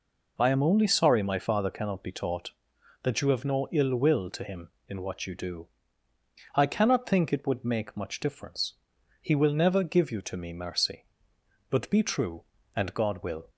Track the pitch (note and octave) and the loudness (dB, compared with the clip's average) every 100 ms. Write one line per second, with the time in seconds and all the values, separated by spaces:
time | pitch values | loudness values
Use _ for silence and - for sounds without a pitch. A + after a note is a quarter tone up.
0 | _ _ _ - B2 C3+ D3 G#3+ G#3+ - | _ _ _ 0 2 4 4 4 2 4
1 | D#3 A#2 G2 F#2+ - G#2 F#2+ - G#2 F#2+ | 4 4 2 -2 0 0 0 -2 -6 -4
2 | - - F#2 F2 - _ _ _ - _ | -8 -6 -4 -4 -8 _ _ _ -20 _
3 | B2+ A2+ C#3 C3 C#3 C3+ C3+ D#3 C3+ B2 | -4 0 0 0 0 -2 0 0 2 2
4 | C#3+ C3 F#2 - F#2+ F#2 E2 _ _ G2 | 2 2 -2 -8 -10 -10 -12 _ _ -6
5 | F#2 - - F2+ F#2 F2 E2 _ _ _ | -6 -6 -8 -6 -6 -8 -12 _ _ _
6 | _ _ _ - - - C#3+ - A3 B3 | _ _ _ -20 -4 0 0 2 4 4
7 | - F#3+ E3 C#3 - B2 A#2+ A2+ G#2 - | 2 2 2 0 0 -2 0 -2 -2 -8
8 | G2 - C#3+ - - - - _ _ _ | -8 -4 -6 -6 -16 -8 -8 _ _ _
9 | _ _ - D3 D3 D3 F3 F#3+ F3 F3+ | _ _ -2 2 2 4 2 2 2 2
10 | D#3 G#2+ - F#2 E2+ E2+ F2 - - - | 2 -4 -6 -6 -6 -6 -6 -4 -4 -6
11 | _ _ _ _ _ _ _ B2+ - G#3 | _ _ _ _ _ _ _ -2 2 2
12 | G#3+ - G2 E2 _ _ _ - F#2+ - | 2 -2 -2 -4 _ _ _ -4 -2 0
13 | G#2+ F#2+ F2+ D#2+ - | -2 -2 -6 -6 -10